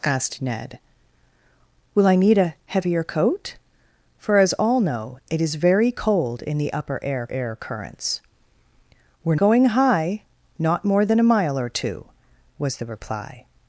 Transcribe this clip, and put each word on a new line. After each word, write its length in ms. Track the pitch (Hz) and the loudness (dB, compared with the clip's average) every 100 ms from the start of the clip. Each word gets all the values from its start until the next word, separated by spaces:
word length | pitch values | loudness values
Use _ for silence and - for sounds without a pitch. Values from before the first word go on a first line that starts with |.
asked 380 | 151 131 - - | 0 -2 -4 -6
Ned. 380 | 131 113 123 - _ _ _ _ _ _ _ _ _ _ _ | -6 -6 -10 -16 _ _ _ _ _ _ _ _ _ _ _
"Will 140 | 208 196 | 2 4
I 80 | |
need 220 | 185 196 202 | 4 4 4
a 180 | 175 - | 2 -2
heavier 380 | _ 196 175 170 | _ -4 0 -2
coat?" 540 | 160 160 190 370 - - _ _ _ _ _ _ | -2 0 0 0 -10 -18 _ _ _ _ _ _
for 180 | - 202 | 0 2
as 160 | 190 | 4
all 260 | - 220 254 | 2 0 2
know, 400 | 180 117 113 123 _ | 0 -2 -6 -14 _
it 120 | 160 | -2
is 140 | 160 | -2
very 360 | 147 175 190 240 | 2 2 4 2
cold 500 | 247 - 202 123 120 | 0 0 0 0 -4
in 140 | - 151 | -4 -4
the 140 | 147 | -2
upper 260 | 147 - 135 | -4 -6 -6
air 240 | 139 135 120 | -4 -6 -4
air 260 | 131 120 110 | -6 -6 -8
currents. 680 | - 110 76 - - - _ _ _ _ _ _ _ _ _ _ | -10 -10 -10 -10 -8 -8 _ _ _ _ _ _ _ _ _ _
"We're 120 | 165 156 | -2 2
going 280 | 202 240 | 4 6
high, 580 | 254 220 269 180 160 208 _ _ _ - | 4 4 2 2 0 -6 _ _ _ -4
not 280 | 160 170 | 0 0
more 200 | 202 196 | 2 2
than 140 | 208 226 | 2 4
a 40 | |
mile 360 | 233 220 165 139 | 4 4 0 -2
or 100 | 120 | -4
two," 360 | - 113 90 - _ _ _ _ - | -4 -6 -6 -12 _ _ _ _ -6
was 200 | 143 - | -6 -4
the 80 | |
reply. 600 | 117 110 - 107 - 120 _ _ | -10 -10 -8 -8 -8 -16 _ _